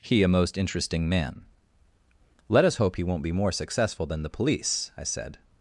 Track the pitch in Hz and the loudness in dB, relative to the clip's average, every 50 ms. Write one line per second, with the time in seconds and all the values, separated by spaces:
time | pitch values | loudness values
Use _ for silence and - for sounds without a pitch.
0 | - - 127 107 95 90 92 90 90 87 - 95 95 85 - 87 - - - 82 | 0 2 4 4 4 6 4 4 2 2 0 -4 -4 -2 -2 -4 -4 -2 -2 -2
1 | 82 82 92 90 76 64 - - - - _ _ _ _ _ _ _ _ _ _ | 0 0 0 0 0 -2 -6 -12 -20 -20 _ _ _ _ _ _ _ _ _ _
2 | _ _ _ _ _ _ _ _ _ - 107 131 175 180 - - 110 92 - - | _ _ _ _ _ _ _ _ _ 2 4 4 4 4 2 2 0 0 2 0
3 | 87 87 90 80 71 82 85 92 104 98 - - 85 - - - 113 101 - - | -2 -2 -2 -2 -2 -2 0 0 0 0 0 -2 -6 -4 -2 -2 -2 -2 -2 -6
4 | 85 71 80 78 76 76 - - 110 156 123 - - - - - - - _ - | -4 -4 -4 -6 -6 -8 -4 -2 0 0 0 0 -2 -4 -4 -4 -6 -10 _ -10
5 | 73 - - - 110 - - - _ _ _ _ | -8 -8 -6 -8 -8 -10 -14 -18 _ _ _ _